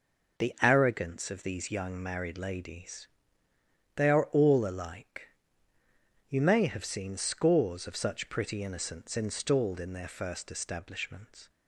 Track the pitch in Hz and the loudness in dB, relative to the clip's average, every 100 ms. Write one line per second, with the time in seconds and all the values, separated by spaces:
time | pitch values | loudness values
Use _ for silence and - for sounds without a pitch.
0 | _ _ _ _ 120 - 120 135 131 113 | _ _ _ _ -4 4 6 8 6 2
1 | 85 87 - 95 98 90 - 104 92 90 | -8 -8 -10 -6 -6 -6 -4 -4 -4 -6
2 | 92 90 87 90 92 92 87 85 - - | -4 -4 -6 -6 -6 -6 -8 -16 -16 -18
3 | - _ _ _ _ _ _ _ _ - | -20 _ _ _ _ _ _ _ _ 2
4 | 147 147 - 147 151 135 104 92 85 87 | 4 6 4 6 8 6 4 -4 -8 -10
5 | - - - _ _ _ _ _ _ _ | -16 -20 -20 _ _ _ _ _ _ _
6 | _ _ _ 135 151 226 165 92 - - | _ _ _ 0 4 4 2 -2 -8 -8
7 | 95 95 - - 160 170 101 90 - - | -8 -6 -6 2 4 6 4 -4 -10 -4
8 | 110 - - - 104 107 98 90 - 82 | -4 -4 -6 -6 -4 -6 -6 -6 -8 -10
9 | - 117 107 - - 135 107 90 90 92 | -8 -4 -4 -4 0 0 0 -4 -8 -8
10 | 87 - 92 87 - - - 87 - 92 | -10 -8 -8 -8 -10 -12 -8 -8 -8 -10
11 | - 95 107 - - _ | -10 -12 -18 -20 -20 _